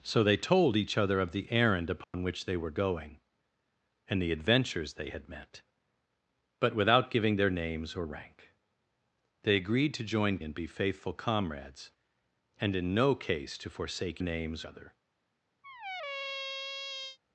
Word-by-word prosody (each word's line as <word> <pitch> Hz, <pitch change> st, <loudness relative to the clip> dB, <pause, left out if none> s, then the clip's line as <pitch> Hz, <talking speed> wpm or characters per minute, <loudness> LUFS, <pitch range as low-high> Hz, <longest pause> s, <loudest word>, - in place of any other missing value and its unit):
So 115 Hz, -, +3 dB
they 105 Hz, -1 st, +6 dB
told 180 Hz, -, +5 dB
each 105 Hz, 0 st, +1 dB
other 100 Hz, -2 st, +3 dB
of 95 Hz, -3 st, 0 dB
the 100 Hz, +3 st, -5 dB
errand 110 Hz, -8 st, +4 dB
upon 90 Hz, +1 st, -6 dB
which 90 Hz, 0 st, -4 dB
they 95 Hz, -2 st, -2 dB
were 85 Hz, -1 st, -5 dB
going, 80 Hz, -4 st, -3 dB, 0.9 s
and 95 Hz, -, +1 dB
the 85 Hz, -1 st, -1 dB
adventures 115 Hz, +11 st, +2 dB
they -, -, -7 dB
had -, -, -12 dB
met, -, -, -15 dB, 1.0 s
but 120 Hz, -1 st, +3 dB
without 115 Hz, +4 st, +6 dB
giving 110 Hz, -3 st, +3 dB
their 100 Hz, -1 st, +4 dB
names 80 Hz, -2 st, -4 dB
or 90 Hz, -2 st, -4 dB
rank. 75 Hz, -2 st, -14 dB, 0.9 s
They 105 Hz, -, +5 dB
agreed 120 Hz, +10 st, +2 dB
to 120 Hz, -, -4 dB
join 105 Hz, -3 st, +1 dB
and 75 Hz, -1 st, -8 dB
be 80 Hz, +1 st, -7 dB
faithful 95 Hz, +2 st, -3 dB
comrades, 80 Hz, -, -4 dB, 0.7 s
and 100 Hz, -2 st, 0 dB
in 90 Hz, 0 st, -1 dB
no 130 Hz, +5 st, +5 dB
case -, -, -4 dB
to -, -, -9 dB
forsake -, -, -5 dB
names 80 Hz, -2 st, -4 dB
other. -, -, -18 dB
95 Hz, 145 wpm, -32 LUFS, 85-110 Hz, 1.0 s, they